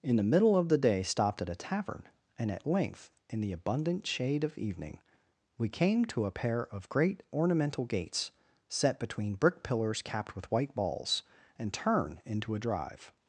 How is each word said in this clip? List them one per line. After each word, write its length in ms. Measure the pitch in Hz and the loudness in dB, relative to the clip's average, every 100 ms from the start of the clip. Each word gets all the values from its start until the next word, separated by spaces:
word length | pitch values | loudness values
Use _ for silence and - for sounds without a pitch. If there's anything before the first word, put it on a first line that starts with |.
In 120 | 151 | 2
the 80 | 117 | 2
middle 340 | 101 165 220 190 | 4 6 6 6
of 120 | 170 | 4
the 100 | 151 | 4
day 240 | 131 98 | 4 4
stopped 400 | 92 - 104 - | 0 2 0 0
at 80 | 90 | -6
a 60 | 85 | -6
tavern. 480 | - 196 185 - - _ _ - | -4 -4 -4 -10 -16 _ _ -6
And 120 | 110 | -4
at 160 | 95 143 | -2 -2
length, 440 | 190 143 - - _ _ | 0 -2 -6 -18 _ _
in 140 | 110 | -2
the 100 | 104 | -2
abundant 540 | 85 92 123 160 180 - | -2 -2 0 0 -2 -4
shade 380 | - 127 147 | -4 -2 0
of 140 | 156 - | -2 -4
evening, 420 | 107 85 78 - _ _ _ _ _ - | -6 -6 -10 -12 _ _ _ _ _ -4
we 100 | 113 | -4
came 380 | - 180 226 226 | 2 2 2 0
to 180 | - | 0
a 80 | 101 | -2
pair 360 | - 120 117 - | -2 -2 -2 -4
of 140 | 101 - | -10 -2
great 340 | 135 175 196 - | 2 2 0 -6
ornamental 500 | 147 170 170 143 139 | 0 2 2 2 -2
gates 480 | 120 101 82 - - _ _ _ _ | -2 -2 -2 -6 -8 _ _ _ _
set 280 | - 139 127 | 0 0 2
between 340 | 113 - 104 | -6 -4 -4
brick 280 | 95 165 - | 2 2 2
pillars 400 | - 117 110 110 | -2 0 0 -4
capped 340 | - 107 104 101 | -4 -6 -6 -10
with 140 | - | 0
white 240 | 113 139 | 0 0
balls, 500 | - 92 65 64 - - - _ - | -2 -2 -2 -4 -4 -4 -20 _ -8
and 160 | 113 | -6
turn 480 | - 214 220 76 78 | -2 2 2 0 -8
into 300 | - 107 - | -4 -4 -2
a 60 | 107 | -4
drive. 520 | 117 92 69 - - _ | -2 -2 -4 -12 -20 _